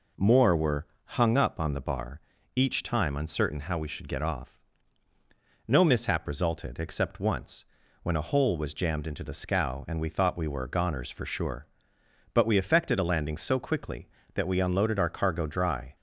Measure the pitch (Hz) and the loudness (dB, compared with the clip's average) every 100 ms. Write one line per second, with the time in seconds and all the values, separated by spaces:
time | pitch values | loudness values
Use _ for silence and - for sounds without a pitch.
0 | _ - 98 127 113 82 78 73 - _ | _ 0 6 6 6 4 2 0 -4 _
1 | - - 113 123 107 - 78 69 71 65 | -8 0 2 4 2 0 -2 -2 -2 -4
2 | 60 71 _ _ _ - 135 - - 117 | -6 -12 _ _ _ 0 0 -2 -2 0
3 | 80 71 78 - 104 73 76 85 78 - | 0 0 -2 0 0 -2 -4 -4 -4 -8
4 | 73 69 78 67 67 _ _ _ _ _ | -6 -4 -2 -4 -10 _ _ _ _ _
5 | _ _ _ _ _ _ - 135 175 120 | _ _ _ _ _ _ 2 4 6 4
6 | - 82 - 71 87 82 64 62 80 - | 2 -2 -2 -2 -2 -2 -6 -6 -6 -2
7 | 92 - 104 73 - - - _ _ _ | -4 0 -2 -2 -6 -14 -14 _ _ _
8 | 92 80 82 143 127 82 73 - 85 78 | -2 -2 2 2 2 0 -4 -2 -2 0
9 | 76 73 - 78 - 95 71 65 76 82 | -4 -6 -6 -6 -2 0 0 -4 -4 -2
10 | 80 - 92 87 80 69 65 87 87 69 | -2 2 0 2 -2 -2 -2 0 0 -2
11 | 58 - - - 80 62 - _ _ _ | -6 -8 -6 -4 -4 -4 -12 _ _ _
12 | _ _ _ 120 110 101 - 165 - 101 | _ _ _ 0 4 2 2 0 2 0
13 | 87 82 76 76 - 131 - 151 - 60 | 2 0 0 -4 -2 -4 -2 -4 -4 -10
14 | - _ _ - 87 92 92 90 107 98 | -10 _ _ -4 0 2 2 2 0 0
15 | 85 - 98 82 78 92 90 64 64 - | -2 0 -2 0 -2 0 0 -2 -6 -16